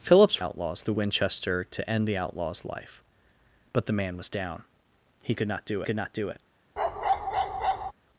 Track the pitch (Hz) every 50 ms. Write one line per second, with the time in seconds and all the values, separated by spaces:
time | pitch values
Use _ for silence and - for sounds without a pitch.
0 | - - 175 190 214 - - - 92 80 - - 87 80 85 - - - 107 107
1 | 104 101 - - 101 95 - - - 98 90 90 90 - - - - - 113 110
2 | 107 107 104 92 90 - - 85 85 80 87 - - - - - - - - -
3 | _ _ _ _ _ _ _ _ _ _ _ _ _ _ - 123 - - 110 101
4 | 98 92 90 90 90 - - 101 92 87 82 85 - _ _ _ _ _ _ _
5 | _ _ _ _ - - 117 - 110 104 101 92 - - 107 98 87 - 110 110
6 | 98 - - 113 104 92 - - _ _ _ _ _ _ _ - - 719 - -
7 | - - 762 - 831 784 831 784 762 784 762 762 - 762 762 - - 784 - _
8 | _ _ _